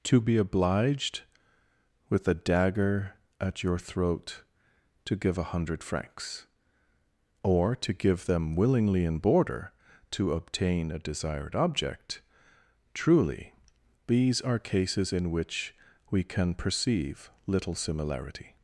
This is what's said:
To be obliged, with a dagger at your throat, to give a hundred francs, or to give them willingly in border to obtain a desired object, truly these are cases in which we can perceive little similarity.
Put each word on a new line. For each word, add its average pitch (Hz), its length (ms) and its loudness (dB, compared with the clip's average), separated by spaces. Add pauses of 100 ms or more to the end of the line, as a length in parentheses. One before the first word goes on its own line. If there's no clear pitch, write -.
To 131 160 4
be 117 180 2
obliged, 101 840 0 (880)
with - 180 2
a 92 60 4
dagger 95 840 0 (220)
at 95 240 -4
your 87 160 0
throat, - 640 -4 (640)
to 110 100 -2
give 92 220 0
a 90 60 -2
hundred 82 400 -4
francs, - 640 -10 (960)
or 95 320 4
to - 180 -6
give 92 320 2
them 80 300 0
willingly 104 500 2
in 80 140 -2
border 113 540 2 (380)
to 92 200 0
obtain 82 580 -2
a 82 80 -6
desired 76 560 -6
object, 139 680 -4 (720)
truly 120 600 2 (540)
these 123 340 2
are 123 160 -2
cases 95 540 0
in 90 180 0
which - 460 -4 (340)
we 95 140 0
can 87 320 -2
perceive 92 760 -2 (160)
little 92 300 -2
similarity. 76 880 -6